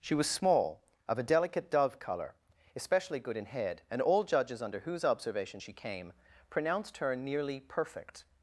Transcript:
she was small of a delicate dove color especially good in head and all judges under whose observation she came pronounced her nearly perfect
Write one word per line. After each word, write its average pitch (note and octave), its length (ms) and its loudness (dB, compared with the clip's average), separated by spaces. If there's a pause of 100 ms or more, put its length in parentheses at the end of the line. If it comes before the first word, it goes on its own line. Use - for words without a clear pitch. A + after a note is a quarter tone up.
she - 140 0
was D3 120 2
small B2 560 4 (240)
of A2 120 0
a B2+ 40 -2
delicate E3 460 2
dove C#3+ 300 4
color F2 340 -6 (420)
especially E3 440 0
good A2+ 180 -4
in G#2 80 -4
head G#2 460 -4
and A#2+ 100 -2
all F#3+ 220 4
judges B2+ 380 0
under G#2 180 -4
whose E3+ 260 -4
observation G#2 560 0
she G2+ 140 -14
came F#2 400 -10 (360)
pronounced E3 500 -2
her C3+ 180 0
nearly C#3 420 -4
perfect - 640 -6 (180)